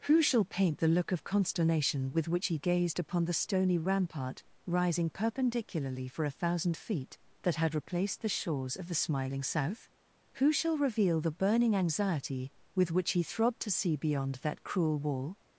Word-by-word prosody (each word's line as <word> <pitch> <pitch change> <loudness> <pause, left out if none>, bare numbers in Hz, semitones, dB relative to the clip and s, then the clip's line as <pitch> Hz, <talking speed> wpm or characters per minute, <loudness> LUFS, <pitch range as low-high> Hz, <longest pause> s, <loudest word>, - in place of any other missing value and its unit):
Who 315 +3 +6
shall 240 -8 +4
paint 180 -5 0
the 165 - +3
look 170 +3 +2
of 180 - -1
consternation 160 -8 +1
with 165 +2 0
which 175 +2 +1
he 170 -4 -1
gazed 175 +2 +1
upon 175 0 0
the 175 0 0
stony 185 -3 +2
rampart 165 -7 -2 0.2
rising 175 -2 +1
perpendicularly 215 - -2
for 150 +5 -3
a 145 - -3
thousand 170 +1 0
feet 155 - -6 0.2
that 175 -4 +1
had 160 -1 +1
replaced 175 +6 -2
the 220 - -1
shores 135 -6 -2
of 180 -2 -8
the 175 - -4
smiling 135 -3 0
south? 155 - -2 0.5
Who 290 +3 +4
shall 325 +1 +1
reveal 215 - +2
the 160 -1 -2
burning 220 +3 +3
anxiety 155 -7 -1 0.2
with 185 -3 +2
which 180 0 +2
he 175 -2 +2
throbbed 230 +6 0
to 210 - -2
see 170 -4 +1
beyond 135 -2 -1
that 150 +3 -5
cruel 155 -5 0
wall? 145 +5 -4
170 Hz, 175 wpm, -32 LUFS, 150-195 Hz, 0.5 s, Who